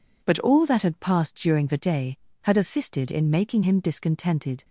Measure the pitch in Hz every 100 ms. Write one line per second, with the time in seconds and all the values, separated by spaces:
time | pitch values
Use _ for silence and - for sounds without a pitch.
0 | _ _ - 165 - 285 311 233 175 156
1 | - 180 160 - 170 151 143 147 185 151
2 | 131 131 - - - 202 185 294 - 143
3 | 131 151 156 156 214 226 180 190 175 -
4 | 165 160 180 156 139 127 _